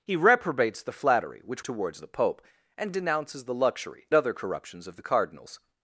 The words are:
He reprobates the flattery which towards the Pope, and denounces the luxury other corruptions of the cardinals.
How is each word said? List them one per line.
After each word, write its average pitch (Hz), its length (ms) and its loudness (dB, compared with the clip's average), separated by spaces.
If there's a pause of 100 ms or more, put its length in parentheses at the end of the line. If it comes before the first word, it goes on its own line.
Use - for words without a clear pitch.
He 196 120 -4
reprobates 160 640 4
the - 100 -8
flattery 98 520 0
which 127 200 -10
towards 92 360 -6
the 78 80 -16
Pope, 101 340 -2 (360)
and 202 160 -6
denounces 156 520 -4
the 123 80 -6
luxury 123 600 -2
other 131 200 4
corruptions 87 540 -8
of 87 80 -16
the - 60 -20
cardinals. 78 580 -2 (240)